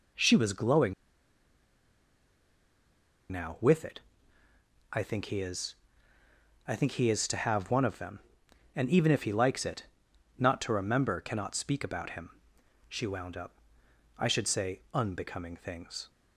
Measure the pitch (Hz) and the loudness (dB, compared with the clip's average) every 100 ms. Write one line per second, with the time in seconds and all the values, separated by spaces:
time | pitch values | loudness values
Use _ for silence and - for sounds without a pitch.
0 | _ - - 220 107 95 113 151 113 92 | _ -2 4 6 4 0 4 4 4 -2
1 | _ _ _ _ _ _ _ _ _ _ | _ _ _ _ _ _ _ _ _ _
2 | _ _ _ _ _ _ _ _ _ _ | _ _ _ _ _ _ _ _ _ _
3 | _ _ - 92 82 82 120 156 - - | _ _ -10 -8 -8 2 4 4 0 -14
4 | - _ _ _ _ _ _ _ _ 113 | -20 _ _ _ _ _ _ _ _ -6
5 | 101 107 - 101 92 90 - - _ _ | -4 -6 -4 -6 -6 -8 -10 -14 _ _
6 | _ _ _ _ _ _ - 113 139 - | _ _ _ _ _ _ -8 -2 -2 2
7 | 120 104 - - 120 107 92 127 123 - | 2 2 -2 -2 0 0 2 2 2 -2
8 | 90 101 - _ _ - _ - 127 180 | -12 -12 -20 _ _ -20 _ -4 4 6
9 | 156 139 113 104 131 - - - - _ | 6 4 2 2 2 2 -8 -8 -18 _
10 | _ _ _ - 127 131 - 107 95 127 | _ _ _ 2 2 2 -2 -2 2 0
11 | 123 87 - 110 98 - - 139 92 90 | 2 -2 -4 -6 -4 -8 -4 -4 -4 -6
12 | - - 85 - _ _ _ _ _ - | -8 -10 -14 -20 _ _ _ _ _ -6
13 | 107 95 90 87 87 _ _ _ _ _ | -4 -4 -8 -10 -12 _ _ _ _ _
14 | _ - 120 - 101 - 95 95 _ 147 | _ -4 0 0 0 -2 -4 -8 _ -2
15 | 110 90 87 95 85 85 - 87 87 - | -2 -4 -8 -8 -10 -10 -10 -12 -12 -14
16 | - _ _ | -14 _ _